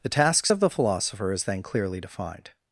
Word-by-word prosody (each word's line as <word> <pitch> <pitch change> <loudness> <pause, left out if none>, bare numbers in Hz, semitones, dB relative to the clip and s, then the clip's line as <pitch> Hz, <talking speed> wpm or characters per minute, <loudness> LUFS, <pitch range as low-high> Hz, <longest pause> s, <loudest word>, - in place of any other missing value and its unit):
The - - -4
tasks 150 +8 +4
of 215 -2 +3
the 195 -3 +4
philosopher 95 - -1
is 95 -1 -2
then 95 -1 -5
clearly 95 -4 -4
defined. 95 - -12
100 Hz, 200 wpm, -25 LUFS, 95-150 Hz, -, tasks